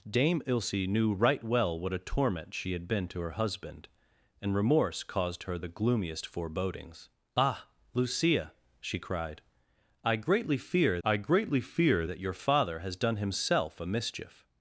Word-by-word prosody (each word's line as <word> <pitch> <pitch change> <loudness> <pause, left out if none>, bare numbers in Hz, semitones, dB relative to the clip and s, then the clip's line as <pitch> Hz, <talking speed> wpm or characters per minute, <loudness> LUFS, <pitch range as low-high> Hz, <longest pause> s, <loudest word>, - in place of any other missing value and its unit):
Dame 150 +9 +3
Ilse 120 -8 0
knew 100 +3 +2
right 120 +6 +3
well 115 -8 +1
what 95 +2 -3
a 90 - -1
torment 95 - -2
she 95 - -3
had 85 -1 -5
been 100 -4 -1
to 90 - -6
her 85 -1 -4
husband, 105 0 -4 0.5
and 100 0 -1
remorse 115 +11 +3
caused 90 -3 -3
her 90 -2 -4
the 85 - -7
gloomiest 95 -3 -1
forebodings. 85 0 -6 0.3
"Ah! - - +2 0.3
Lucia," 125 +6 +2 0.3
she - - -4
cried, 80 -4 -6 0.6
"I 115 - +3
greatly 160 - +2
fear 130 - +2
I 105 -1 +4
greatly 145 - +2
fear 120 - +2
that 90 - -7
your 95 -1 -3
father 95 - +2
has 95 -1 -6
done 115 +1 +1
himself 95 -5 0
a 85 - -7
mischief." 110 +4 -4
100 Hz, 160 wpm, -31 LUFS, 90-125 Hz, 0.6 s, I